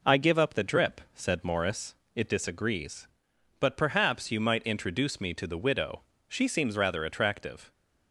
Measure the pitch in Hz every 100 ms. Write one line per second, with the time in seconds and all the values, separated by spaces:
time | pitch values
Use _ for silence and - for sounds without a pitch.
0 | - 139 160 160 151 - 101 - 160 -
1 | - - - 87 90 85 87 113 - -
2 | _ - - - - 87 156 95 73 -
3 | - _ _ _ _ _ 135 - 151 196
4 | 196 123 - 107 113 113 113 104 95 87
5 | 139 - 92 - 87 85 123 127 76 -
6 | _ _ _ - 254 - 131 104 95 85
7 | 78 - 107 101 69 60 - _ _ _
8 | _